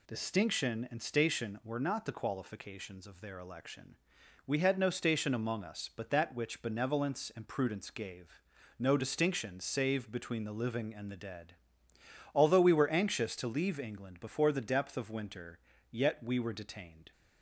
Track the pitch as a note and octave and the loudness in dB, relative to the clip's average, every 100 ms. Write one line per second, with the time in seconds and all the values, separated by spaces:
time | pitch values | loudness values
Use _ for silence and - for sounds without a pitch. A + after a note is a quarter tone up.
0 | - A2+ - F#3 A3 - B2+ A2+ B2 A#2 | -10 -8 0 2 2 2 0 0 -4 -8
1 | - D3 D#3+ - A2 G#2 A2 A#2 D3+ G#3+ | 0 4 4 2 -4 -6 -6 -2 0 0
2 | - - A#2 F#2+ F2+ G#2 - G2 - G2 | -4 -2 -2 -2 -8 -12 -12 -12 -12 -12
3 | G2+ F2+ G#2 F#2+ F2+ E2+ - - - - | -14 -14 -12 -10 -10 -12 -12 -16 -18 -20
4 | _ _ - - - D3+ F#3 F#3+ F#3+ - | _ _ -20 -16 -2 4 4 4 2 4
5 | E3 D#3 D3 B2 A2 A2 F2 D2+ - - | 2 2 2 0 0 -4 -6 -10 -12 -10
6 | - C#3+ E3 B2 A#2 - A#2 A2 C3 C#3+ | 0 2 2 -2 -6 -4 -4 0 0 2
7 | C#3+ C3 - - A2 - B2 G#2 - - | 0 -4 -8 -12 -8 0 0 0 -8 -8
8 | G2+ F2+ F2 - _ _ - - B2+ C#3 | -8 -10 -18 -20 _ _ -20 -2 2 4
9 | B2+ - F3 F3+ G2+ F#2 - - C3+ C3+ | 2 0 0 0 -6 -8 -4 0 2 0
10 | A2 A#2+ - A#2 G#2+ G#2+ B2 A#2 A2 G#2 | -2 -8 -4 -4 -4 -2 -2 -2 -6 -8
11 | G2+ F#2+ G2+ F2 E2+ F2 _ _ _ _ | -10 -10 -10 -12 -14 -20 _ _ _ _
12 | - - - C#3+ D3+ F#3 F3 D#3 C#3+ D#3+ | -20 -20 -2 4 8 8 8 8 6 4
13 | G3+ - A2+ - B2 B2+ F#3+ C#3+ A#2 G2+ | 2 0 -2 -2 -2 0 0 -2 -6 -8
14 | F#2+ F2+ - - D3+ C#3 G#2+ C3 C#3+ - | -12 -12 -8 4 4 4 0 0 0 -6
15 | G#2+ A2 G#2 F#2+ E2+ E2 _ _ _ A2+ | -4 -6 -6 -10 -14 -16 _ _ _ 0
16 | C#3+ - B2 B2 A#2 G#2+ G2+ - F2 D#2+ | 0 0 -2 0 0 -4 -10 -12 -14 -18
17 | D#2+ _ _ _ | -20 _ _ _